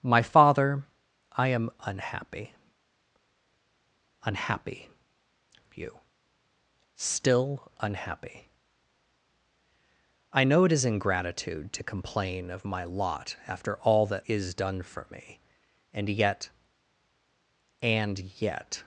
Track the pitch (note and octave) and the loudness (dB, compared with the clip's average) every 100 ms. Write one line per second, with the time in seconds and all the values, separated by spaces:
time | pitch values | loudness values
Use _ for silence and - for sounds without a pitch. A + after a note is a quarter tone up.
0 | B2+ A#2 A#2 D#3 D3 C#3+ C#3 C#3+ C#3 _ | 6 4 8 8 8 8 2 0 -6 _
1 | _ _ _ - C3 A#2+ A2+ - - G2+ | _ _ _ 0 2 2 -2 -6 -8 -8
2 | - - - - - _ _ _ _ _ | -8 -8 -10 -12 -14 _ _ _ _ _
3 | _ _ _ _ _ _ _ _ _ _ | _ _ _ _ _ _ _ _ _ _
4 | _ _ - F#2+ - A2 - - - _ | _ _ -4 -4 -2 -4 -6 -14 -20 _
5 | _ _ _ _ _ _ _ - - - | _ _ _ _ _ _ _ -14 -14 -14
6 | _ _ _ _ _ _ _ _ _ - | _ _ _ _ _ _ _ _ _ -10
7 | - - C3+ B2 C3+ C#3 - - G#2+ G2 | -6 -2 4 4 2 -6 -12 -8 -6 -6
8 | - D#2 - - _ _ _ _ _ _ | -8 -10 -12 -18 _ _ _ _ _ _
9 | _ _ _ _ _ _ _ _ _ _ | _ _ _ _ _ _ _ _ _ _
10 | _ _ _ C3+ C3 D#3 F#3 D#3 B2+ G#2 | _ _ _ 2 4 6 6 4 2 0
11 | G2+ F2+ F2+ - - E2 D2+ - - G2 | 0 0 -2 -6 -8 -8 -10 -10 -8 -8
12 | - G#2+ F#2+ F#2 F2+ F#2 G2+ F#2 F2 F#2+ | -6 -4 -4 -6 -8 -10 -8 -8 -6 -4
13 | F#2 D#2 - - - F#2 - G2+ A2+ G#2+ | -4 -4 -10 -14 -10 -8 -6 -2 4 4
14 | G#2 G2 - G#2+ F#2 F2 F#2+ F#2+ F2 - | 4 -2 -2 -4 -4 -4 -4 -4 -8 -14
15 | - - - - _ _ _ _ _ A2 | -14 -18 -20 -20 _ _ _ _ _ -6
16 | G#2 G#2 G2+ G2 - _ _ _ _ _ | -4 2 2 0 -12 _ _ _ _ _
17 | _ _ _ _ _ _ _ _ A#2+ A2 | _ _ _ _ _ _ _ _ 0 0
18 | G#2+ F#2+ F#2 - G#2+ D2+ - - | 0 -4 -10 -6 -4 -4 -10 -14